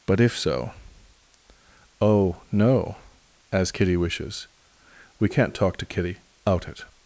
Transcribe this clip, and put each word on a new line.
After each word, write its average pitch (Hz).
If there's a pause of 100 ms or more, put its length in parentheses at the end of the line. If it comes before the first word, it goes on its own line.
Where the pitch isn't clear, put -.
"But 98
if 117
so...." 64 (1300)
"Oh, 101
no, 107 (540)
as 92
Kitty 92
wishes." - (720)
"We 104
can't -
talk 95
to -
Kitty 90 (280)
out 92
it! - (180)